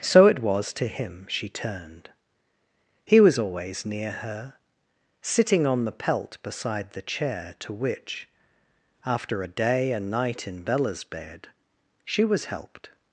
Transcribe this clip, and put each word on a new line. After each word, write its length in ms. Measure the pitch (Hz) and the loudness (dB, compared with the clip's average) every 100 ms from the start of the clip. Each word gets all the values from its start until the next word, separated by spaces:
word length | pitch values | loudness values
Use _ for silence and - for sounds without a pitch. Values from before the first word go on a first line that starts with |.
So 220 | - 185 | 8 10
it 140 | 202 156 | 10 6
was 340 | 113 98 104 | 0 -2 -4
to 140 | - 120 | -6 -6
him 380 | - 117 87 98 | -4 -10 -10 -10
she 180 | - 104 | -8 -8
turned 600 | - 117 95 82 82 - _ _ _ _ _ _ _ _ _ | -8 -8 -8 -12 -20 -20 _ _ _ _ _ _ _ _ _
he 160 | - 220 | 6 8
was 180 | 202 127 | 8 6
always 480 | 104 90 92 95 | -2 -4 -8 -8
near 260 | 107 107 107 | -6 -6 -6
her, 420 | 104 113 107 131 - _ _ _ _ _ _ | -8 -8 -10 -12 -18 _ _ _ _ _ _
sitting 440 | - - 220 185 | -2 0 4 4
on 180 | 143 127 | 4 2
the 80 | 113 | 0
pelt 460 | - - 120 - - | -2 -2 -2 -4 -12
beside 500 | 107 - 123 107 95 | -12 -8 -6 -6 -6
the 80 | 98 | -12
chair 540 | - - 143 98 85 - | -10 -4 -4 -4 -10 -14
to 140 | - | -12
which, 560 | 104 131 107 - - - _ _ _ _ _ _ _ | -4 -4 -4 -8 -14 -16 _ _ _ _ _ _ _
after 380 | 127 120 - 104 | -4 -4 -2 -6
a 60 | 92 | -6
day 460 | 90 113 127 131 | -2 0 0 0
and 180 | 113 98 | -2 -2
night 360 | 113 127 120 - | -2 -2 -4 -10
in 140 | 90 | -8
Bella's 440 | 92 135 123 87 | -4 -2 -2 -4
bed, 420 | - 80 80 80 - _ _ _ _ _ | -10 -12 -12 -16 -20 _ _ _ _ _
she 180 | - - | -6 0
was 220 | 220 208 | 0 0
helped. 460 | - 82 - - - _ _ | -4 -10 -10 -20 -20 _ _